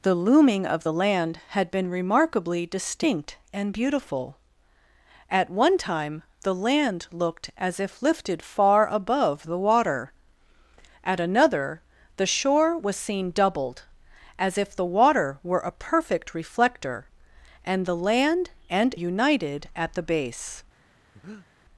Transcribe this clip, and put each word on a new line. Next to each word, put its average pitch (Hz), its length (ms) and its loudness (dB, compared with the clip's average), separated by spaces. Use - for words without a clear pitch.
The 190 120 2
looming 208 500 6
of 160 200 -2
the 160 100 -2
land 175 560 0
had 190 240 -2
been 185 180 -2
remarkably 180 720 0
distinct 190 720 -4
and 202 200 -4
beautiful; 208 640 -4
at 185 220 0
one 277 260 4
time 156 460 -4
the 190 120 0
land 226 560 0
looked 170 460 -4
as 180 240 -4
if 196 200 -6
lifted 247 400 -2
far 202 460 4
above 208 560 -2
the 165 160 -6
water; 190 540 0
at 185 160 -2
another 175 600 2
the 190 120 0
shore 311 520 2
was 202 160 -4
seen 190 360 -4
doubled, 160 560 -2
as 190 180 -2
if 202 160 -4
the 180 120 -2
water 185 580 2
were 175 220 -2
a 180 80 -6
perfect - 600 -2
reflector, 165 760 -4
and 185 200 -2
the 175 120 -2
land 269 540 0
and 226 260 0
united 175 800 -2
at 165 220 -6
the 175 80 -4
base. 151 600 -4